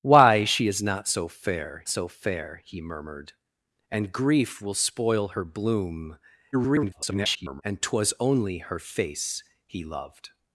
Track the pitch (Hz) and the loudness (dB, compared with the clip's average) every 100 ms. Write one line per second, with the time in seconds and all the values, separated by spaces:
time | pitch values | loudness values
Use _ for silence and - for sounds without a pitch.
0 | 139 147 123 107 107 - 110 98 104 98 | 10 10 10 8 2 2 0 0 -2 -2
1 | - - 85 - - 85 73 76 - - | -2 -2 -4 -4 -2 -2 -4 -10 -6 -6
2 | 90 - 107 87 76 82 - 92 82 78 | -6 -6 -4 -4 -8 -14 -14 -12 -10 -10
3 | 76 73 73 _ _ _ _ _ _ 107 | -10 -14 -16 _ _ _ _ _ _ -4
4 | 104 110 135 151 117 - 101 98 - - | -4 0 2 4 2 -4 -6 -2 -4 0
5 | 113 110 101 - 85 104 107 110 92 82 | 0 0 0 -6 -8 -4 0 0 -2 -6
6 | 80 76 - _ _ 131 127 151 101 - | -10 -14 -20 _ _ -2 2 0 0 -6
7 | - 98 101 - 82 69 104 98 - 113 | -6 -2 -2 -4 -8 -8 -8 -6 -2 0
8 | 104 - 123 135 101 87 - 85 - - | 0 0 0 2 0 -6 -8 -10 -6 -4
9 | 85 73 - - - _ _ 95 80 76 | -4 -4 -8 -10 -14 _ _ -10 -8 -10
10 | 69 - - _ _ | -10 -18 -20 _ _